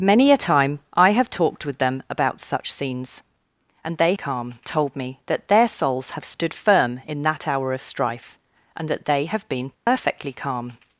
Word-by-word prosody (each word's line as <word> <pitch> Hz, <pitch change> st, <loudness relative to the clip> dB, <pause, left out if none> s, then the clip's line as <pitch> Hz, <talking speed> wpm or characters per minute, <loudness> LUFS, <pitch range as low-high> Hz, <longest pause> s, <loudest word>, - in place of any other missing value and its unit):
Many 230 Hz, +9 st, +7 dB
a 280 Hz, -, +8 dB
time 145 Hz, -, +3 dB, 0.2 s
I 185 Hz, +2 st, +8 dB
have 240 Hz, +3 st, +2 dB
talked 170 Hz, -3 st, -1 dB
with 140 Hz, -3 st, -6 dB
them 130 Hz, -1 st, 0 dB
about -, -, -1 dB
such -, -, -2 dB
scenes, 130 Hz, -2 st, -5 dB, 0.6 s
and 160 Hz, 0 st, -6 dB
they 170 Hz, +3 st, +4 dB
calm 125 Hz, -9 st, -5 dB
told 145 Hz, -4 st, -1 dB
me 130 Hz, 0 st, -8 dB
that -, -, -3 dB
their 225 Hz, +4 st, +6 dB
souls 130 Hz, -, -1 dB
have -, -, -10 dB
stood 165 Hz, -1 st, -1 dB
firm 130 Hz, -, +3 dB
in 150 Hz, -1 st, -6 dB
that 155 Hz, 0 st, -1 dB
hour 135 Hz, -2 st, -1 dB
of 130 Hz, -, -6 dB
strife, 120 Hz, -3 st, -4 dB, 0.4 s
and 160 Hz, -, -6 dB
that -, -, -4 dB
they 145 Hz, -1 st, +2 dB
have 220 Hz, +5 st, -5 dB
been 130 Hz, 0 st, -4 dB
perfectly 235 Hz, -, -2 dB
calm. 120 Hz, -1 st, -7 dB
140 Hz, 185 wpm, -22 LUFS, 130-170 Hz, 0.6 s, a